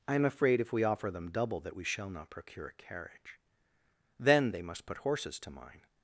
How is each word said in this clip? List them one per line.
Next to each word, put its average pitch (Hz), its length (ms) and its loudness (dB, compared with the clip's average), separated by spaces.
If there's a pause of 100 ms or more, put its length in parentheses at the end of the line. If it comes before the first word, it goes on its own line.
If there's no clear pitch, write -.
"I 139 80 0
am 143 100 4
afraid 131 340 4
if 113 140 -2
we 113 100 2
offer 107 280 2
them 87 180 -6
double 87 300 -2
that 80 180 -8
we 90 80 -8
shall 98 260 -4
not 82 200 -10
procure - 380 -12
a - 60 -14
carriage." - 640 -14 (800)
"Then 135 340 6
they 87 100 -6
must 85 240 -10
put - 120 -6
horses 139 420 -4
to - 100 -14
mine. 65 320 -16 (220)